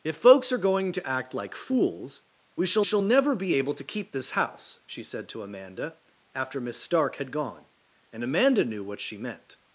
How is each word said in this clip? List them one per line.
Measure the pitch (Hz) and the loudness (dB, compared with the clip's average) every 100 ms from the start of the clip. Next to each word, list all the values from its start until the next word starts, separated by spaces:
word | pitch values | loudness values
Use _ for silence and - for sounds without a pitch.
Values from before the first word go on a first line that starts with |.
"If | 156 | -6
folks | 156 240 269 - | 4 8 8 8
are | 247 | 0
going | 190 190 190 | 2 0 0
to | 180 139 | -4 -2
act | 131 123 | -4 -4
like | 120 104 | -8 -8
fools | - - 262 139 85 123 - _ _ _ | -10 -2 2 2 -2 -10 -12 _ _ _
we | - | -2
shall | 185 214 | 2 4
shall | 208 214 | 4 2
never | 196 262 269 | 4 4 4
be | 220 185 | 0 0
able | 143 135 | 0 0
to | 135 | -4
keep | 135 208 - | -6 -8 -6
this | 135 - | -4 -2
house," | 196 165 - - - - | 0 -2 -4 -12 -14 -14
she | - | -12
said | 110 117 98 | -8 -8 -8
to | 113 | -10
Amanda | 101 98 95 92 151 - _ _ _ | -10 -10 -12 -8 -10 -10 _ _ _
after | 135 131 139 | -6 -6 -4
Miss | 123 117 | -4 -4
Stark | - 170 139 - | 0 2 2 -2
had | 135 | -6
gone; | 147 131 80 - _ _ _ _ | -4 -6 -8 -20 _ _ _ _
and | 113 | -6
Amanda | 120 156 269 240 | -2 2 4 4
knew | 127 107 | 0 -4
what | 98 101 | -6 -6
she | - 104 | -6 -6
meant. | 120 98 _ - _ | -10 -10 _ -20 _